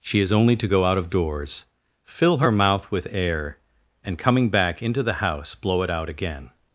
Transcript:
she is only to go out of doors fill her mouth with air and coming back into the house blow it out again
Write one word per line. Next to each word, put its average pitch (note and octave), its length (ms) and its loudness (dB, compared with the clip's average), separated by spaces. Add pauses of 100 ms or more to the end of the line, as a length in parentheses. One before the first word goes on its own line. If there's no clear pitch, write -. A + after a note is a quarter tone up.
she - 180 0
is F#2+ 120 2
only A2+ 260 4
to A2+ 100 -4
go F#2+ 200 2
out F#2 120 2
of F2 120 -4
doors D#2 560 -4 (400)
fill E3+ 320 2
her B2+ 140 2
mouth G2 400 2
with F#2 200 -2
air E2 460 -4 (460)
and G2 160 -8
coming B2 300 2
back F#2 340 0
into A#2 200 -4
the G#2+ 120 -2
house D#2 400 -4
blow F#2 280 -2
it F2+ 80 -2
out E2 200 -4
again D#2 400 -8 (240)